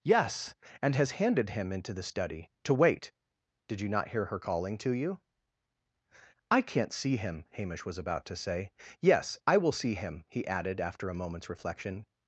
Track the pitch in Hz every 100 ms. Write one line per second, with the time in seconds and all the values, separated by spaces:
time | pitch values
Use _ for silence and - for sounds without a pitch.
0 | 143 220 120 - - - - - 143 135
1 | 139 - 220 185 110 110 92 95 90 95
2 | - - 87 80 - _ - 131 165 -
3 | - _ _ _ _ _ - 104 101 104
4 | - 117 101 95 - 87 92 107 135 123
5 | 160 190 _ _ _ _ _ _ _ _
6 | _ - - _ _ 247 247 139 107 -
7 | 135 123 95 80 - - 95 85 95 87
8 | 87 80 - 90 - 87 101 _ - -
9 | 175 143 - - - 190 170 - 123 95
10 | 95 80 - 123 - 92 87 95 87 -
11 | 95 90 87 85 - 87 87 85 104 95
12 | 110 _